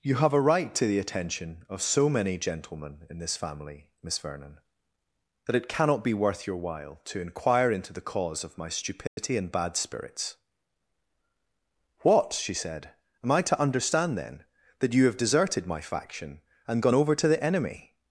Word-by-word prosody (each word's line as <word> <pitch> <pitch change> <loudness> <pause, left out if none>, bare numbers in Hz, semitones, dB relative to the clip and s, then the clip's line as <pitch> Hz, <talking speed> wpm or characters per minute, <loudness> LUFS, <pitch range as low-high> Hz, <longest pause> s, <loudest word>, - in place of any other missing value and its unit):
"You 135 -1 +1
have 150 +3 +4
a 145 - +6
right 160 +4 +3
to - - +2
the 100 -1 +2
attention 85 -3 -5
of 95 - -9
so 140 +10 +4
many 100 -9 0
gentlemen 75 -2 -7
in 85 - -12
this 85 - -2
family, 75 -2 -11
Miss - - -2
Vernon, 70 +1 -13 0.9
that 125 - 0
it 120 - 0
cannot 150 -5 +2
be 115 - +2
worth 100 -1 -1
your 95 - -3
while 85 -4 -9
to - - -7
inquire 120 +8 +2
into 95 -4 -3
the - - -11
cause - - -3
of - - -12
my - - -9
stupidity - - -4
and 90 - -3
bad 85 0 -2
spirits." - - -4 1.6
"What!" - - +5
she - - -2
said, 80 -2 -6 0.3
"am 125 - 0
I 160 - +5
to 185 - +1
understand, 145 +4 +2
then, - - -11 0.3
that 130 -2 0
you 130 0 +7
have 125 - +4
deserted 150 - +3
my 80 -4 -5
faction, 75 +1 -9 0.3
and 115 0 -1
gone 125 +1 +5
over 150 +3 +5
to 155 +2 +3
the 160 0 +3
enemy?" 175 +5 -2
100 Hz, 180 wpm, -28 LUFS, -, 1.6 s, you